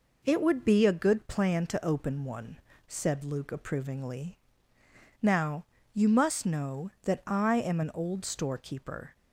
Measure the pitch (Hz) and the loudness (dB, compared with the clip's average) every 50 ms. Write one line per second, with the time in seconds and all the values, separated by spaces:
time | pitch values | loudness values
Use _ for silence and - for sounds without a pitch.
0 | _ _ _ _ _ 269 302 - - 330 339 254 - 226 208 208 220 208 180 165 | _ _ _ _ _ 2 2 4 4 2 2 2 4 4 6 8 6 6 4 4
1 | - 196 220 214 - - - - 196 185 175 170 170 - - 165 - 170 151 143 | 4 4 4 2 0 -6 -2 0 0 2 2 0 -2 -2 -4 -4 0 0 -2 0
2 | - 147 135 143 139 131 113 117 113 117 - - _ _ - _ _ _ - - | -2 -4 -4 -4 -6 -6 -8 -10 -12 -14 -16 -18 _ _ -20 _ _ _ -12 -2
3 | - 165 143 139 143 143 147 143 143 - - - _ - 156 139 135 139 131 135 | -2 -2 -2 -2 -4 -6 -6 -6 -6 -6 -10 -10 _ -4 -4 -4 -4 -6 -8 -6
4 | 135 127 123 131 143 175 196 _ _ _ _ _ _ _ _ _ _ _ _ - | -8 -8 -8 -8 -10 -12 -14 _ _ _ _ _ _ _ _ _ _ _ _ -20
5 | - _ _ _ - 208 196 170 156 151 147 156 - _ _ _ _ _ _ 208 | -20 _ _ _ 2 2 4 4 2 -2 -4 -6 -10 _ _ _ _ _ _ 2
6 | 208 214 220 240 285 320 - - - 185 160 151 139 139 135 135 156 202 _ _ | 4 6 6 4 4 2 0 -2 -2 -2 0 0 -2 -4 -6 -8 -10 -10 _ _
7 | - - 185 - _ - 202 196 208 220 233 233 - - 175 165 156 156 - - | -2 -2 -2 -2 _ -2 -2 0 2 2 2 2 2 0 0 0 -2 -2 -4 -6
8 | 170 175 185 190 - - - - 165 135 131 123 - - 143 135 _ - - - | -4 -4 -4 -6 -6 -8 -6 -4 -4 -4 -4 -6 -8 -10 -12 -10 _ -10 -10 -10
9 | - - _ _ _ _ | -12 -16 _ _ _ _